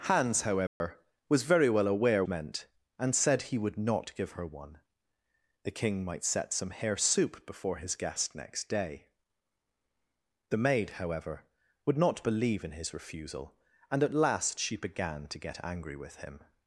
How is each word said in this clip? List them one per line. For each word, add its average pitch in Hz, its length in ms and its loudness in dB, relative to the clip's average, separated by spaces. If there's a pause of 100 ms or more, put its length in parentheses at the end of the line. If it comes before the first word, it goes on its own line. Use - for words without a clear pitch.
Hans, 123 360 4
however, 95 580 0 (300)
was 135 140 6
very 151 260 6
well 104 180 6
aware 101 380 4
meant, 80 400 -4 (320)
and 127 160 0
said 135 280 4
he - 160 -4
would 104 200 -2
not 107 380 -2
give 95 160 -4
her 90 120 -6
one; 73 360 -12 (840)
the - 80 -6
King 98 340 0
might 85 200 -6
set - 280 -2
some 92 180 -4
hare 107 260 -2
soup - 500 0
before 92 300 -4
his 90 180 -6
guest - 400 -4
next - 340 -10
day. 87 380 -4 (1400)
The - 60 2
maid, 117 420 2
however, 82 460 -4 (420)
would 143 100 2
not 160 280 2
believe 110 400 2
in 80 80 -8
his 80 200 -8
refusal, 76 600 -10 (340)
and 139 140 2
at 143 100 2
last 143 460 2
she - 160 -2
began 80 540 -4
to - 100 -12
get - 260 -8
angry 82 300 -6
with 71 220 -12
him. 71 240 -12 (260)